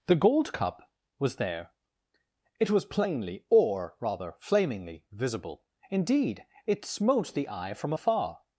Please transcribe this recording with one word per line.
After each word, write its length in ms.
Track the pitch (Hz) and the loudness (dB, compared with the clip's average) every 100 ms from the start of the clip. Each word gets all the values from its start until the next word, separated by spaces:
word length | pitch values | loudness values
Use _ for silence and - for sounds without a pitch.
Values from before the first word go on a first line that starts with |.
| - | 2
The 80 | |
Gold 360 | 175 190 294 302 | 4 4 4 0
Cup 400 | - 190 - - _ _ _ | -2 -4 -4 -20 _ _ _
was 160 | 135 | -4
there. 360 | - 98 82 87 _ _ _ _ _ _ _ _ _ | -2 -4 -4 -10 _ _ _ _ _ _ _ _ _
It 120 | 196 | 2
was 140 | 202 | 2
plainly 600 | - - 202 139 92 95 _ | 0 -2 -2 -2 -6 -10 _
or, 460 | 226 139 95 87 - | 6 6 0 -6 -6
rather, 360 | 113 98 87 - | -4 -4 -8 -12
flamingly 680 | - 208 175 104 87 80 _ | 0 2 2 -4 -10 -14 _
visible. 520 | 101 127 110 85 73 _ _ _ | -6 -4 -4 -8 -12 _ _ _
Indeed, 560 | 196 175 285 208 175 - _ - | -2 2 2 0 -4 -12 _ -4
it 200 | 202 - | -4 -4
smote 480 | - 208 269 175 | -2 0 2 -2
the 140 | 143 139 | -6 -6
eye 260 | 101 92 | -6 -8
from 200 | 104 151 | -6 -6
afar. 480 | 156 - 220 110 82 _ | -2 0 0 -2 -8 _